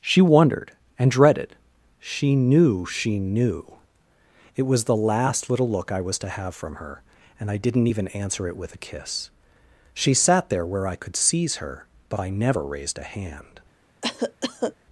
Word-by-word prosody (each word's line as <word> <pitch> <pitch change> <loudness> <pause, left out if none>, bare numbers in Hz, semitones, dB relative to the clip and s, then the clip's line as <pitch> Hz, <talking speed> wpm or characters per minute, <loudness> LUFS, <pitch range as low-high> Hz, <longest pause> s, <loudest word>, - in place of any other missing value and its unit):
She 195 - +3
wondered 155 -5 +5 0.3
and 130 +1 +4
dreaded: 140 +3 +5 0.4
she 140 - -1
knew 130 - +4
she 105 +3 -3
knew! 105 +4 -3 0.8
It 130 - 0
was 130 -3 +1
the 120 +2 +1
last 110 +5 0
little 125 0 0
look 105 - -4
I 95 -1 -3
was 95 +1 -3
to 100 - -9
have 95 -3 -8
from - - -11
her, - - -15 0.4
and 105 - -7
I 100 - -3
didn't 120 +2 +1
even 110 -5 -2
answer 100 -2 -5
it 85 - -9
with 95 - -12
a - - -19
kiss. - - -8 0.6
She 135 - +2
sat 180 +7 +5
there 85 - -2
where 95 +2 -4
I 95 -2 -5
could 95 -2 -13
seize 165 -3 +3
her, - - -12 0.2
but 100 - -6
I 95 -1 -5
never 115 - -1
raised 70 0 -7
a - - -12
hand. 85 -8 -13
110 Hz, 175 wpm, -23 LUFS, 95-130 Hz, 0.8 s, wondered